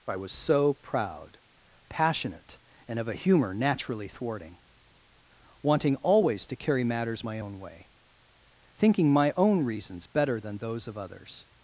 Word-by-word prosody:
I - - -3
was 95 0 -8
so 145 0 +3
proud, - - -6 0.5
passionate, 160 0 -2 0.3
and 115 -1 -6
of 115 0 -4
a 110 - -3
humor 160 - +3
naturally 125 -3 -2
thwarting, 105 -9 -9 1.1
wanting 145 -1 +3
always 180 - +3
to 130 - -8
carry 130 -4 0
matters 115 0 -3
my 110 -1 -6
own 100 -3 -10
way, 95 - -17 0.9
thinking 195 -9 +5
my 145 0 +5
own 190 -3 +4
reasons 95 - -6
better 135 - 0
than 105 -1 -10
those 115 +1 -7
of 110 - -12
others. 100 -3 -13
120 Hz, 145 wpm, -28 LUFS, 105-145 Hz, 1.1 s, thinking